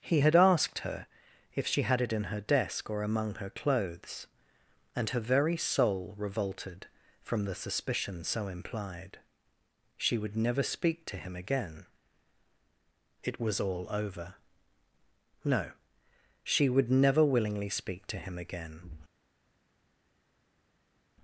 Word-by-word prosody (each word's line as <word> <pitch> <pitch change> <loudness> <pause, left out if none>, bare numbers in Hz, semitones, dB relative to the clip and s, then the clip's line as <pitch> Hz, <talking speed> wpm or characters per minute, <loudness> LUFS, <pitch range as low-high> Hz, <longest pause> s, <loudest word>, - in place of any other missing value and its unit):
He 160 -4 +2
had 155 +3 +6
asked 180 -1 +7
her - - -6 0.5
if - - -2
she - - +2
had 130 -1 +2
it 120 -2 0
in 105 -1 0
her 105 +3 -4
desk 130 +2 +1
or 105 -1 -2
among 110 0 -1
her 100 -2 -7
clothes, 100 -12 -2 0.7
and 115 -3 -1
her 125 -2 0
very 140 +9 +3
soul 100 - +1
revolted 100 -3 -5 0.4
from 105 -4 -2
the 95 -2 -3
suspicion 85 -4 -3
so 105 0 -1
implied. 95 -1 -8 0.8
She 120 - +2
would 105 0 -5
never 120 +4 +2
speak 165 +1 -1
to 100 - -6
him 90 0 -9
again. 90 - -3 1.4
It - - -4
was 110 -3 0
all 90 -2 -2
over. 95 -4 -5 1.1
No; - - 0 0.7
she 140 - +4
would 130 -1 +3
never 135 +4 +6
willingly 105 -7 +1
speak 95 -1 -4
to - - -4
him 90 -2 -8
again. 85 -2 -10
105 Hz, 125 wpm, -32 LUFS, 95-130 Hz, 1.4 s, asked